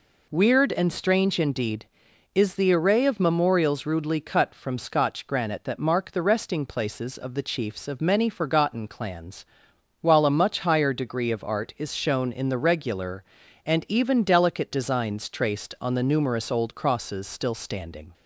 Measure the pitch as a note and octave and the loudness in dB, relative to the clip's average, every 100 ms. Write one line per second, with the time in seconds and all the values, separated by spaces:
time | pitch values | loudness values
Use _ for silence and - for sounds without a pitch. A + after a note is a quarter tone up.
0 | _ _ _ D3+ G#3+ C4 C4+ - F3 - | _ _ _ 2 4 6 4 2 0 0
1 | F#3 F#3 F#3+ F#3 D3 C3 A#2 G#2+ - _ | 2 2 2 2 0 0 -2 -4 -8 _
2 | _ _ _ F#3 G3+ - F#3+ F3 F3 A3 | _ _ _ 0 0 2 4 4 4 4
3 | C#4 A#3 F3 E3+ F3 F#3 D#3 C#3+ D3+ D#3+ | 2 2 2 4 4 4 2 0 -2 -2
4 | D3+ D#3+ - F#3 C#3+ - - B2+ - D#3 | 0 -4 0 0 0 -2 -6 -6 -2 0
5 | B2 - - C3 A2 G#2 - A#2 D#3 F3 | 0 -2 -4 -2 -2 -4 -6 -4 0 0
6 | - F#3 E3+ A3 - E3 C#3 - G#2+ - | -2 -2 0 0 -2 -6 -4 -4 -4 -4
7 | A#2+ - B2+ B2+ - - G#2+ - - C3+ | -10 -8 -6 -6 -6 -4 -4 -6 -10 -4
8 | E3 G#3 A3+ - D3+ D#3 D3 A#2+ G#2+ - | 0 2 0 -2 0 2 2 -2 -10 -8
9 | A2 E2+ E2+ - - _ _ _ _ _ | -8 -8 -12 -16 -20 _ _ _ _ _
10 | E3 D#3 D3+ D3 G3+ - F3+ D#3 C#3+ C3 | 4 6 6 4 2 0 0 2 2 -2
11 | B2 B2+ A#2+ A2 - G#2 A2+ - D#3 - | -4 -2 -2 -2 -2 -4 -4 -8 -8 -4
12 | D#3+ C3+ B2+ A#2+ C3 B2+ D#3 F3 B2+ F#2+ | 0 0 0 -2 -2 0 0 0 -2 -4
13 | F#2 F#2 _ _ - _ - D#3+ - G#3+ | -4 -8 _ _ -20 _ -2 -2 2 0
14 | B3+ B3+ G3 F3 F3 - D3+ C#3 B2 B2+ | 2 2 4 4 4 0 -2 -2 0 -2
15 | A2+ G#2 - - A#2 G#2 - - B2+ B2+ | -2 -4 -8 -2 -2 -2 -8 -8 -2 0
16 | B2+ D3+ C#3+ A#2 - A#2+ A2+ - D3 A#2+ | 2 2 0 -2 -2 -2 -2 -2 -2 -2
17 | - G2 F#2+ - B2 A2+ - G2+ E2+ D#2 | -4 -8 -8 -4 -4 -4 -6 -8 -8 -12
18 | D#2+ - | -16 -20